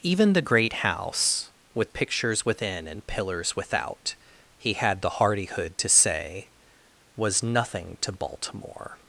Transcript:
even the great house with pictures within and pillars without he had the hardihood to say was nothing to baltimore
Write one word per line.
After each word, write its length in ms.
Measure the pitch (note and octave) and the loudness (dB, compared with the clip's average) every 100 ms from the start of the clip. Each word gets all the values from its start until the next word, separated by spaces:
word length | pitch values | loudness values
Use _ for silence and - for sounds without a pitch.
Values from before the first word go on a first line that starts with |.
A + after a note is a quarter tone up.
even 300 | F3 F#3 G#3 | 2 4 6
the 80 | F#3 | 6
great 320 | - A#2 A2+ | 6 4 4
house 760 | - G#2 E2 - - - - - _ _ | 2 0 0 -4 0 0 0 -6 _ _
with 200 | A#2 G#2+ | -2 -2
pictures 580 | - - - A#2+ G#2+ | -2 -2 0 0 0
within 420 | A#2+ G#2+ G#2 F2+ D#2+ | 0 -2 -2 -4 -8
and 200 | D#2 - | -12 -6
pillars 500 | - F#2+ F2 E2+ - | -4 -2 -2 -2 -4
without 580 | D#2+ - - - - - - - _ _ | -2 -2 -2 -8 -10 -10 -20 -20 _ _
he 160 | A#2 | -4
had 280 | G2+ A2 F#2+ | 0 0 0
the 80 | F2 | -2
hardihood 680 | - G#2 G2+ F#2 - E2 - | 2 2 2 -4 -6 -6 -4
to 100 | A#2+ | 4
say 640 | - G#2 D#2 E2 F#2 - _ _ _ _ _ _ - | 4 4 0 -4 -10 -14 _ _ _ _ _ _ -2
was 260 | G#2+ F#2+ | 0 2
nothing 540 | A#2 A#2+ B2 F#2+ E2+ E2+ | 2 0 0 -6 -8 -6
to 100 | - | -6
baltimore 880 | F#2+ D2+ - - - - - - - | -4 -8 -8 -10 -10 -14 -14 -14 -14